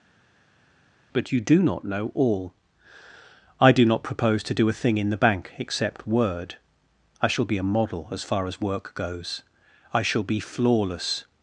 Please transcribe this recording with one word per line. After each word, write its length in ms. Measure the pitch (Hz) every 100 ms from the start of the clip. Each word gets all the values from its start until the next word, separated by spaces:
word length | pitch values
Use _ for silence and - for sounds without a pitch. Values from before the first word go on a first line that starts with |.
| _ _ _ _ _ _ _ _ _ _ _
But 200 | 127 -
you 80 | 127
do 200 | 107 165
not 220 | 160 87
know 260 | - 98 110
all. 380 | - 127 98 90 _ _ _ - - - - - - _ _
I 120 | 131
do 120 | 127
not 180 | 113 113
propose 400 | - 110 113 107
to 100 | -
do 140 | 107 110
a 40 |
thing 240 | 107 123 107
in 140 | 101
the 60 | 104
bank 340 | 117 95 - -
except 500 | 120 - 107 - -
word. 480 | 117 110 87 90 - _ _ _ _ _ _
I 60 | 113
shall 180 | -
be 120 | 104 101
a 60 |
model 440 | 98 107 110 87 -
as 120 | 95
far 240 | - 104 92
as 140 | 92
work 320 | 104 98 -
goes. 480 | - 87 87 85 - _ _ _ _ _
I 100 | 117
shall 200 | 110 120
be 160 | 98 107
flawless. 840 | - - 120 117 98 87 - - - _